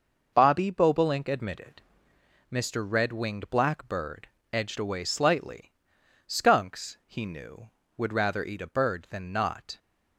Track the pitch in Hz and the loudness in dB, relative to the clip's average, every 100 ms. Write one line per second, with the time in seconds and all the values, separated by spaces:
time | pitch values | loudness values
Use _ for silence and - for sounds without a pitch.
0 | _ _ _ - 135 143 190 185 165 151 | _ _ _ 4 6 6 0 4 4 6
1 | 160 143 139 135 110 85 - - _ _ | 2 0 -2 -4 -4 -8 -14 -20 _ _
2 | _ _ _ _ _ 127 120 120 101 110 | _ _ _ _ _ -4 -4 -6 0 2
3 | 120 117 113 101 - 123 139 156 - 92 | 2 -2 -4 -6 -2 2 2 0 -4 -4
4 | 76 - - _ _ 113 104 - 104 92 | -4 -12 -18 _ _ -4 -4 -6 -4 -4
5 | 90 - 147 170 - 60 - _ _ _ | -4 2 2 2 -2 -14 -18 _ _ _
6 | _ _ _ - 233 170 95 - - - | _ _ _ 2 6 6 2 -12 -14 -16
7 | _ - 104 80 60 - 113 _ _ - | _ -8 -8 -8 -12 -16 -20 _ _ -6
8 | 113 107 104 98 - 104 87 131 131 90 | -2 0 0 0 -6 -6 -4 0 0 0
9 | - 101 90 101 101 - - - _ _ | -8 -10 -4 0 0 -2 -14 -18 _ _
10 | _ | _